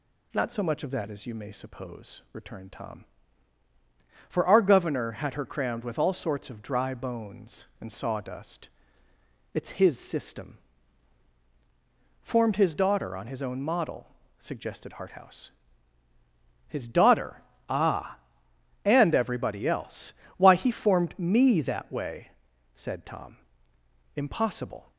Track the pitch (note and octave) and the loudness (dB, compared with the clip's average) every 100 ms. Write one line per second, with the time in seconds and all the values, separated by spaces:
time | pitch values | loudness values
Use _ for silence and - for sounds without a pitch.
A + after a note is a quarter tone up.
0 | _ _ _ G#3+ G3 - F#3 D#3 C3 B2+ | _ _ _ -4 -2 -2 -2 -2 -4 -4
1 | G#2 G#2 - A2+ G#2 - G#2 - F#2 F2 | -4 -8 -8 -8 -8 -12 -14 -12 -12 -12
2 | - - _ - - G2 F#2 - G2 F2 | -14 -14 _ -14 -12 -14 -14 -14 -14 -14
3 | - _ _ _ _ _ _ _ _ _ | -18 _ _ _ _ _ _ _ _ _
4 | _ - - F3+ F3 A3 F#3+ F#3+ E3+ C3+ | _ -20 -4 0 6 6 8 4 4 -2
5 | A#2 G#2 C#3+ D3 C3 - B2+ A#2 A#2+ A#2 | -2 -4 -4 -4 -6 -4 -2 -2 -4 0
6 | E3 F3+ E3 C#3+ - A2 - B2+ C3 B2+ | 0 0 -2 -4 -6 -12 -2 -2 -2 -4
7 | B2+ A#2+ G#2 G2+ G#2+ - - _ A2+ - | -6 -6 -8 -12 -16 -18 -20 _ -12 -4
8 | B2+ G#2+ G2+ F#2 - - - _ _ _ | -2 -2 -4 -12 -12 -18 -20 _ _ _
9 | _ _ _ _ _ - - - F#3+ B2+ | _ _ _ _ _ -6 -6 4 4 4
10 | - D3+ - - F2 - _ _ _ _ | -4 -6 -6 -12 -14 -18 _ _ _ _
11 | _ _ _ _ _ _ _ _ _ _ | _ _ _ _ _ _ _ _ _ _
12 | _ _ - A#3 A3+ G3+ F#3 D#3 F#3+ G3+ | _ _ 0 4 4 4 2 4 2 2
13 | G2 F#2 A2 C3 C3+ B2+ D3 F3 D#3+ D#2+ | -2 -6 -6 -6 -4 -4 -2 -2 -2 -6
14 | - _ _ _ - A#2+ A2+ - - - | -14 _ _ _ -10 -6 -6 -8 -14 -12
15 | F#2+ - - - - _ _ _ _ _ | -12 -12 -16 -16 -18 _ _ _ _ _
16 | _ _ _ _ _ _ _ D3 A#2+ E3+ | _ _ _ _ _ _ _ -8 -2 4
17 | G#3+ G#3 D2 - _ _ - C3+ D#3+ G2+ | 6 6 0 -10 _ _ -4 0 2 0
18 | - - _ _ _ _ _ _ G3+ B3+ | -4 -16 _ _ _ _ _ _ 4 6
19 | F#3+ C#3+ A#2+ B2 A#2+ G2 B2+ B2+ - - | 6 4 2 0 -2 -2 -2 -2 -4 -10
20 | - - - - F#3+ F#3 B3+ - G#3 F#3 | -12 -14 -20 6 8 8 2 2 2 4
21 | E3+ - E3+ G#3+ C4+ F#3+ C3 G#2 - B2 | 2 -2 2 6 6 4 2 -4 -4 -6
22 | F2 D#2+ - _ _ _ _ - - F2+ | -4 -8 -14 _ _ _ _ -10 -8 -8
23 | - - - - _ _ _ _ _ _ | -8 -14 -14 -20 _ _ _ _ _ _
24 | _ - C#3+ - A3 - G2 - - | _ -8 -6 -2 -2 -2 -8 -10 -16